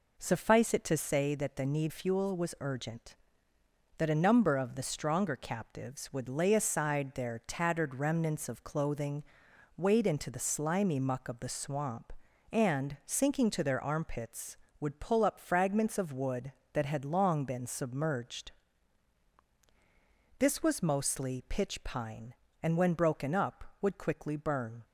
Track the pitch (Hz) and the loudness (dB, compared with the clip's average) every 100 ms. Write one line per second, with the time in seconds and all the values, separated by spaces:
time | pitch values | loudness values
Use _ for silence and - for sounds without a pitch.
0 | _ _ - 180 - 220 226 214 - 156 | _ _ -2 0 6 6 6 0 0 -2
1 | - 147 143 143 139 - 135 151 156 - | 2 0 2 0 -4 -2 -2 0 -2 -2
2 | 185 190 196 180 170 - 139 127 - 113 | -2 0 0 -2 -4 -4 -6 -4 -8 -12
3 | - - _ _ _ _ _ _ _ - | -16 -20 _ _ _ _ _ _ _ -4
4 | 160 151 185 240 180 135 123 131 - - | 0 4 6 6 6 2 0 -6 -8 -4
5 | 151 165 196 127 - 117 - - 110 135 | 0 0 0 -4 -6 -8 -8 -12 -12 -12
6 | - 135 120 139 185 214 - 165 151 147 | -8 -8 -6 0 4 4 2 0 0 0
7 | 139 - 123 117 - - 170 165 156 127 | -2 -4 -6 -6 -10 -2 0 2 -2 0
8 | 147 165 160 156 - 113 - 147 143 147 | 0 2 0 -2 -6 -10 -6 -2 0 0
9 | 143 143 - - - - - - 185 226 | -2 -4 -10 -20 -20 -20 -20 -2 4 4
10 | 202 147 - 120 - - 151 180 202 139 | 4 0 -4 -6 -4 -2 0 2 2 2
11 | 131 127 - 120 127 - - 139 143 113 | 0 -2 -6 -8 -8 -8 -6 -4 -4 -6
12 | - - - _ _ 220 214 139 139 143 | -10 -14 -14 _ _ 2 2 2 -2 -8
13 | - - 277 277 220 - 139 131 139 156 | -6 0 2 4 2 2 0 0 0 -2
14 | 165 - 117 - - - - _ 147 - | -2 -6 -6 -10 -14 -16 -20 _ -6 -6
15 | - 226 202 - - 180 190 208 220 - | 0 4 4 0 0 2 4 2 0 -2
16 | 175 131 135 123 135 _ _ - 139 151 | -4 -2 -2 -2 -8 _ _ -2 0 -2
17 | 139 175 196 156 131 123 123 - 131 131 | -2 2 4 2 0 -4 -6 -6 -6 -2
18 | 160 127 120 - - - _ _ _ _ | -2 -2 -4 -12 -14 -20 _ _ _ _
19 | _ _ _ _ _ _ _ _ _ _ | _ _ _ _ _ _ _ _ _ _
20 | _ _ _ - 277 - 320 - 165 143 | _ _ _ 2 2 4 0 2 0 0
21 | - - 131 127 - - 196 - - 127 | 0 -2 -4 -6 -4 -2 -2 -4 -6 -6
22 | 113 113 113 - _ _ 160 165 180 165 | -6 -10 -14 -18 _ _ 0 2 2 4
23 | 165 151 135 185 131 - - _ 202 - | 2 2 -2 0 -2 -4 -18 _ -2 0
24 | - 151 - 151 156 139 113 117 - | -4 -4 -4 -4 0 -2 -2 -10 -16